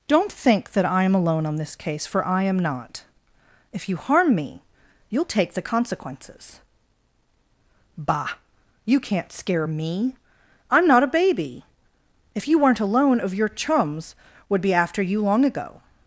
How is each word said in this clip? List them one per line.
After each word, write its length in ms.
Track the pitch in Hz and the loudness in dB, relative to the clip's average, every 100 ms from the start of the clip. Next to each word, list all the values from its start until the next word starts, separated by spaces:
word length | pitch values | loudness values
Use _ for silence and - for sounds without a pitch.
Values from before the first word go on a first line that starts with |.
| - | 2
"Don't 240 | 302 403 | 2 2
think 400 | - 269 208 - | 0 2 2 0
that 120 | 202 | -2
I 180 | 175 185 | 0 2
am 120 | 190 | 2
alone 300 | 190 165 160 | 2 2 0
on 100 | 156 | -2
this 200 | 151 147 | -4 -8
case, 300 | - - 151 | -8 -8 -8
for 200 | - 196 | -4 -4
I 180 | 180 185 | -2 -2
am 160 | 196 185 | 0 0
not. 440 | 170 127 113 - _ _ _ _ _ _ _ | -2 -4 -10 -18 _ _ _ _ _ _ _
If 160 | 202 - | -12 -8
you 100 | 175 | -8
harm 380 | - 302 359 | 0 2 4
me, 280 | 190 143 - _ _ _ _ _ | 2 -2 -12 _ _ _ _ _
you'll 160 | 233 349 | -4 -2
take 280 | 220 175 | 0 0
the 80 | - | -4
consequences." 1000 | - 233 240 - 135 135 - - - - _ _ _ _ _ _ _ _ _ _ _ _ _ - | -4 -2 -2 -6 -10 -14 -18 -20 -20 -20 _ _ _ _ _ _ _ _ _ _ _ _ _ -8
"Bah! 320 | 147 151 131 - _ _ _ _ - | -4 -2 -4 -10 _ _ _ _ 0
You 140 | 269 | 0
can't 320 | - 190 - | 2 -4 -4
scare 360 | - - 170 156 | -10 -2 -2 -2
me! 500 | 156 160 180 254 - _ _ _ _ _ | -4 -4 -2 -4 -6 _ _ _ _ _
I'm 160 | 294 349 | 2 6
not 160 | 247 | 4
a 60 | 277 | 4
baby. 560 | 320 381 254 143 120 _ _ _ _ _ _ _ | 2 2 0 -6 -10 _ _ _ _ _ _ _
If 120 | 214 - | -8 0
you 120 | 320 | 4
weren't 220 | 277 233 | 4 4
alone, 400 | 202 233 285 240 | 2 2 4 2
of 140 | 190 | 0
your 140 | 190 214 | -2 -4
chums 680 | - - 311 160 156 - - - - _ | -4 0 0 0 -4 -12 -20 -20 -20 _
would 140 | 196 | 0
be 100 | 190 | 2
after 300 | 175 170 - | 2 0 -2
you 200 | 185 208 | -2 0
long 220 | 208 214 | 2 2
ago. 380 | 277 151 - - _ _ | 2 -2 -12 -16 _ _